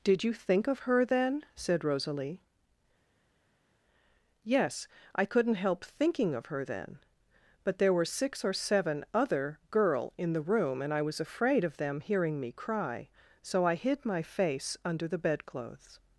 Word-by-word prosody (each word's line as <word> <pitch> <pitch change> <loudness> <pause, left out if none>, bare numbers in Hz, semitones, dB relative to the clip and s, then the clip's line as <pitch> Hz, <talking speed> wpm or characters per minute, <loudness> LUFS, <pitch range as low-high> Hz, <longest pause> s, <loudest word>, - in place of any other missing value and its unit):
'Did 195 0 +4
you 230 +1 +2
think 200 0 +2
of 275 -2 +1
her 250 -1 +4
then?' 255 +4 +1
said 175 -3 0
Rosalie. 145 +2 -2 2.0
'Yes; 265 +5 +1 0.3
I 190 - +4
couldn't 235 +2 +3
help 185 -3 -1
thinking 290 - +1
of 115 - -6
her 135 -4 -4
then; 130 -1 -8 0.7
but 190 -1 -1
there 195 -1 +6
were 170 -1 +4
six 250 +10 -2
or 195 - +2
seven 170 -8 +1
other 155 - +1
girl 215 -5 +3
in 175 -2 -1
the 160 - 0
room, 165 - +1
and 145 +2 -3
I 150 0 +1
was 150 0 -3
afraid 235 - +2
of 160 -6 -3
them 145 -1 -3
hearing 170 -8 0
me 120 -2 -6
cry, 220 - -4 0.3
so 185 -2 +1
I 170 -1 +4
hid 270 +9 -1
my 190 -8 -1
face 160 -4 -1
under 165 -2 -2
the 185 - -2
bedclothes. 160 -3 -5
180 Hz, 165 wpm, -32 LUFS, 150-225 Hz, 2.0 s, there